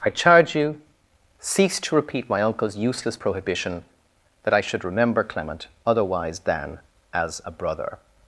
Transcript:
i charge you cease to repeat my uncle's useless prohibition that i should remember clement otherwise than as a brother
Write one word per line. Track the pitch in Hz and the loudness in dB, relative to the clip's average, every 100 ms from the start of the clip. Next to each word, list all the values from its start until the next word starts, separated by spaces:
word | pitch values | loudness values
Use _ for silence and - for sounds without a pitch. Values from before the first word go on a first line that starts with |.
i | 104 | -2
charge | - 175 170 156 | 2 8 8 8
you | 156 147 151 - _ _ _ _ _ | 0 0 -4 -16 _ _ _ _ _
cease | - - 196 - | -4 2 2 2
to | - | 0
repeat | 156 147 139 - | 0 0 -6 -2
my | 101 | 0
uncle's | 107 110 107 101 | 0 0 -4 -2
useless | 117 123 117 | -2 -2 -6
prohibition | - 104 95 98 90 95 87 - _ _ _ _ _ | -4 -4 -2 -4 -4 -4 -8 -12 _ _ _ _ _
that | - | 2
i | 104 | 2
should | - 101 | 2 -6
remember | 92 98 120 113 | -2 2 2 2
clement | 104 95 78 78 - _ - | -2 -6 -8 -10 -14 _ 0
otherwise | 113 98 90 82 87 | 2 2 -2 -4 -4
than | - 80 73 80 _ _ _ | -4 -2 -6 -12 _ _ _
as | 87 82 - | -4 -4 -6
a | - | -14
brother | 82 87 80 - - _ _ | -8 -6 -4 -8 -10 _ _